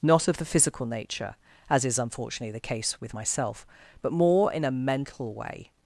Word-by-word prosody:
Not 160 +2 +6
of 175 -4 +2
the 165 - -5
physical 150 -5 +4
nature, 115 -2 -6 0.3
as 135 -2 +4
is, 125 -2 +2
unfortunately 115 -1 -5
the 115 - -9
case 115 -2 -3
with - - -12
myself, - - -2 0.4
but - - -2
more 175 +5 +5
in 155 - -3
a 135 - +1
mental 130 -2 -3
way. - - -11
135 Hz, 185 wpm, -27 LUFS, 120-160 Hz, 0.4 s, Not